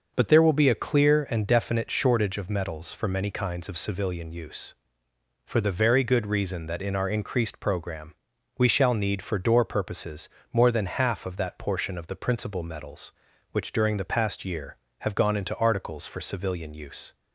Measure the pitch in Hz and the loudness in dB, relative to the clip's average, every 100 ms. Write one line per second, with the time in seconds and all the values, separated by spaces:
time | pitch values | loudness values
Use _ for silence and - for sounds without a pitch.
0 | _ - 117 156 160 147 143 113 - 147 | _ -2 6 8 8 6 4 4 2 4
1 | 147 151 147 113 101 120 - 113 - - | 6 4 2 -2 4 2 4 -2 -2 0
2 | 127 120 101 101 92 101 95 80 - - | 2 4 2 -2 -4 -2 -2 -4 -6 -4
3 | 98 95 104 - 92 87 87 90 - 92 | -2 0 -2 -4 -4 -4 -4 -4 -2 -2
4 | 95 87 82 85 76 - - _ _ _ | -2 -4 -6 -8 -8 -10 -10 _ _ _
5 | _ _ _ _ _ 120 101 90 110 127 | _ _ _ _ _ 0 0 2 4 4
6 | 123 123 104 104 92 87 80 87 98 98 | 4 0 2 0 0 -4 -4 -4 -2 -2
7 | 95 107 - 127 113 - - 92 82 80 | 0 -2 -2 -2 -2 -2 -2 -2 -4 -10
8 | 78 - _ _ _ - 123 - 127 117 | -12 -20 _ _ _ 2 2 4 2 2
9 | 101 98 - 101 101 117 113 107 - 95 | 0 -2 -2 0 4 4 2 -2 -2 -2
10 | 85 76 - _ _ 117 123 113 95 - | -2 -4 -6 _ _ 4 4 4 -2 0
11 | 127 107 - 90 92 - - 92 - 90 | 0 0 -6 -4 -6 -4 -4 -4 -4 -6
12 | 82 95 - 120 107 98 82 78 73 73 | -8 -4 -2 0 0 -2 -6 -8 -10 -10
13 | - _ _ _ _ 104 - - 107 104 | -10 _ _ _ _ -6 -2 0 0 0
14 | 92 120 110 - 98 85 71 - _ _ | -2 -2 0 -2 -4 -6 -8 -16 _ _
15 | 110 101 104 104 95 - 113 101 - 76 | -4 0 2 2 -2 0 0 0 -4 -8
16 | - 92 - 92 95 90 78 76 71 - | -8 -6 -4 -2 -2 -2 -6 -10 -10 -10
17 | - _ _ | -10 _ _